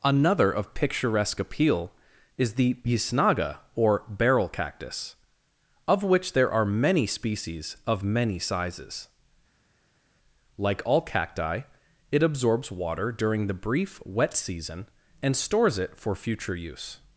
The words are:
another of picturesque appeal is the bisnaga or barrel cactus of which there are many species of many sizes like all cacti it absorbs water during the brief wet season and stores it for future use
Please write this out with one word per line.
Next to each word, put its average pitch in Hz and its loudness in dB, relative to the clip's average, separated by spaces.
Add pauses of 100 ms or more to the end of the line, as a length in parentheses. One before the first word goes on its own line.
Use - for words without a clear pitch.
another 139 4
of 90 -4
picturesque 110 0
appeal 98 0 (460)
is 117 0
the 123 2
bisnaga 117 0 (180)
or 107 4
barrel 113 2
cactus - -8 (680)
of 190 2
which 185 2
there 131 4
are 110 2
many 120 2
species 85 -6 (100)
of 101 0
many 107 0
sizes 90 -6 (1500)
like 101 0
all 143 4
cacti 85 -4 (500)
it 147 4
absorbs 123 0
water 90 -4
during 110 0
the 98 -2
brief 120 -4
wet 110 -2
season 85 -8 (320)
and 135 0
stores 208 2
it 90 -4
for 101 -4
future 104 -4
use 82 -12 (160)